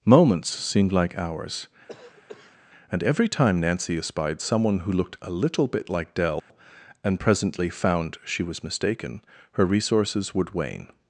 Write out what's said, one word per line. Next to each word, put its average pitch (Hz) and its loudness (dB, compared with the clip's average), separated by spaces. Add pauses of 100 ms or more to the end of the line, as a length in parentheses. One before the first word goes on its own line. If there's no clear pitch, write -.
Moments 117 6
seemed - 0
like 87 0
hours, - -8 (1200)
and 85 -2
every 160 2
time 101 2
Nancy 85 -2
espied 78 -4
someone 110 0
who 92 -4
looked 90 -2
a 95 -10
little 131 0
bit - -6
like 87 -4
Dell 80 -2 (480)
and 95 0
presently 95 0
found 85 -2
she - -6
was 85 -8
mistaken, 101 -6 (300)
her 98 2
resources 104 0
would 92 -2
wane. 58 -6 (240)